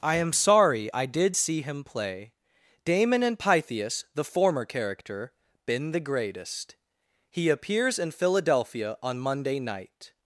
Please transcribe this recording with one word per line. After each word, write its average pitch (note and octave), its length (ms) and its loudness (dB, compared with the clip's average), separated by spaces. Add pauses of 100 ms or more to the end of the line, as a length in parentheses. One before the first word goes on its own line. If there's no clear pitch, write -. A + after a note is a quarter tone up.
I D#3 120 2
am E3+ 180 0
sorry D#3 600 6
I B2+ 100 -2
did E3+ 320 0
see D#3+ 260 -2
him C#3+ 220 -10
play G2+ 500 -8 (520)
"Damon A#3 380 4
and A#3+ 160 0
Pythias" B2 720 0
the D3+ 100 -2
former F3 400 2
character G#2 720 -6 (320)
been C#3 260 -2
the E3+ 80 -2
greatest. A2+ 760 -6 (560)
He E3+ 180 0
appears A3 480 0
in E3+ 140 -4
Philadelphia D3 920 0
on B2+ 180 -4
Monday C3+ 400 -4
night. G#2 540 -10 (120)